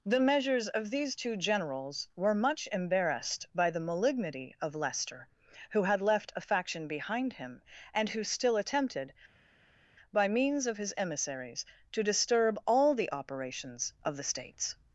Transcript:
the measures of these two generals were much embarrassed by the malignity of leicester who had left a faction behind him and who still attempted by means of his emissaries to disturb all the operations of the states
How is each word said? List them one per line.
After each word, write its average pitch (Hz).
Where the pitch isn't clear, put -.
the 220
measures 262
of 220
these 277
two 226
generals 151
were 196
much 247
embarrassed 180
by 175
the 165
malignity 170
of 156
leicester 135
who 208
had 190
left 208
a -
faction 180
behind 214
him 123
and 214
who 220
still 233
attempted 202
by 202
means 262
of 214
his 208
emissaries 135
to 220
disturb 220
all 277
the 220
operations 131
of 147
the 139
states -